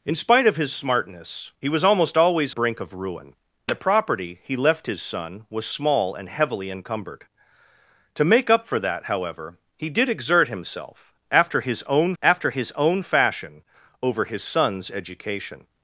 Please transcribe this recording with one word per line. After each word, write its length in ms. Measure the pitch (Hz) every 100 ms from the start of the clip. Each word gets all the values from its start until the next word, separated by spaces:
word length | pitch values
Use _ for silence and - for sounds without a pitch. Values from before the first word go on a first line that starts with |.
In 120 | -
spite 320 | 165 - 247 240
of 80 |
his 180 | 156 139
smartness, 760 | - 135 123 92 87 85 - - _
he 100 | 139
was 140 | 156
almost 340 | 185 202 165 160
always 380 | 170 170 143
brink 300 | - 117 113
of 140 | 92
ruin, 400 | 92 95 85 69 _ _ _ -
the 60 |
property 640 | 123 185 214 214 110 90 87
he 120 | - 127
left 300 | 143 160 -
his 160 | 98
son 440 | - 95 82 98 113
was 160 | 110 110
small 480 | - 147 135 95
and 140 | 92 95
heavily 420 | 101 147 107 95
encumbered. 540 | 95 92 110 90 71 - _ _ _ _ _ _ _ _
To 100 | -
make 260 | 151 233 262
up 140 | 226
for 140 | - 120
that, 280 | 95 87 -
however, 500 | 101 90 80 80 87 _ _
he 140 | 160
did 180 | 151 262
exert 400 | 175 123 175 131
himself, 640 | 104 80 - 71 - _ _ _
after 280 | 147 - 135
his 220 | 123 110 -
own 260 | 143 170 175
after 260 | 156 180 143
his 220 | 135 117 -
own 240 | 151 190
fashion, 600 | 185 147 120 - 80 76 _ _ _ _
over 220 | 127 113
his 180 | 98 107
son's 480 | - 165 135 95 92
education. 760 | 101 90 90 107 101 - 67 _ _